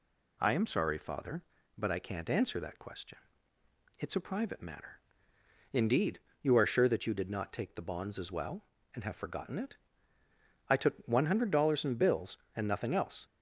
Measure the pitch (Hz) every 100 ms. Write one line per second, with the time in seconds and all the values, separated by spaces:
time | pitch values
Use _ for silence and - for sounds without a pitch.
0 | _ _ _ _ 101 135 220 - 80 78
1 | - 73 - 170 _ _ _ - 101 90
2 | - 87 82 160 254 87 80 - - -
3 | - - _ _ _ _ _ _ _ _
4 | 147 190 - 190 220 - 87 73 - -
5 | _ _ _ _ _ _ _ 131 110 131
6 | 202 - _ _ 139 120 104 - 123 113
7 | - 98 92 101 95 - 95 - 87 87
8 | 101 101 90 87 73 208 _ _ _ -
9 | 101 - 90 76 - 151 277 - _ _
10 | _ _ _ _ _ _ _ 135 147 -
11 | - 120 151 214 233 151 156 151 147 120
12 | 185 90 90 - _ - 104 101 117 185
13 | - - - _